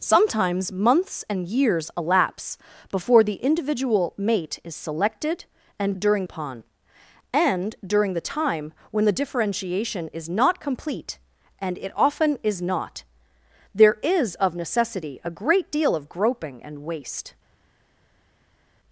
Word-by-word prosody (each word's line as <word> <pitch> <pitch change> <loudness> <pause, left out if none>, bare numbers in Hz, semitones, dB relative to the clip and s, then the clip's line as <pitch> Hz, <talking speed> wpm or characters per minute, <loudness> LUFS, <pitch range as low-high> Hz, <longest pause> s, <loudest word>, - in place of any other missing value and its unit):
Sometimes 185 - +3
months 245 - +2
and 185 -4 -3
years 205 - +1
elapse 180 +2 +1 0.3
before 220 +5 +6
the 210 -1 -2
individual 265 - 0
mate 200 -7 0
is 165 -2 -9
selected 210 - -2 0.3
and 200 0 0
during 205 -1 +2
upon, 150 -10 -8 0.7
and 190 +3 +2
during 205 -1 +2
the 170 - -3
time 165 - -2 0.2
when 215 0 +1
the 210 - +5
differentiation 205 - -2
is 165 0 -7
not 255 - +3
complete 285 +2 -5 0.4
and 185 -2 -4
it 195 - -8
often 295 -1 +3
is 205 -4 -1
not 180 -1 -3 0.7
there 215 +1 +8
is 300 - +1
of 190 -3 +1
necessity 175 - -2
a 170 - -4
great 315 - +1
deal 300 - +2
of 150 -2 -7
groping 175 - -2
and 150 -1 -12
waste. 160 -5 -7
200 Hz, 125 wpm, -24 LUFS, 170-240 Hz, 0.7 s, there